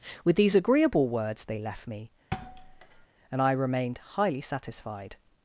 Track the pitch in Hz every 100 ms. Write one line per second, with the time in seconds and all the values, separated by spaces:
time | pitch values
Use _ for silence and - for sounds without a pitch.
0 | - - 170 170 208 202 185 277 311 170
1 | 127 117 107 110 - 110 110 - - 104
2 | 113 _ _ - - - - - - -
3 | _ _ _ 131 135 131 131 127 123 123
4 | - - 202 135 - 135 - - 110 101
5 | 98 - _ _